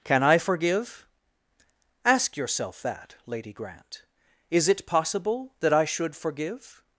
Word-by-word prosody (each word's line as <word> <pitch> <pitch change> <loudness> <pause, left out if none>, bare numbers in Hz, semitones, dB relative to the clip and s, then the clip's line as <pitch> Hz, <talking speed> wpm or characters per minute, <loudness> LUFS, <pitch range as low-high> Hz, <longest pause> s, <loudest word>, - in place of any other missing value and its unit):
Can 135 -2 +3
I 155 +4 +8
forgive? 185 +5 -2 1.0
Ask 255 +1 +4
yourself - - -4
that, - - -8
Lady 115 -3 -9
Grant. - - -14 0.5
Is 170 +1 +4
it 195 - +2
possible 205 +10 -1
that 160 -1 +3
I 155 +1 +5
should 160 0 -3
forgive?" 160 - -8
165 Hz, 130 wpm, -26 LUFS, 155-200 Hz, 1.0 s, I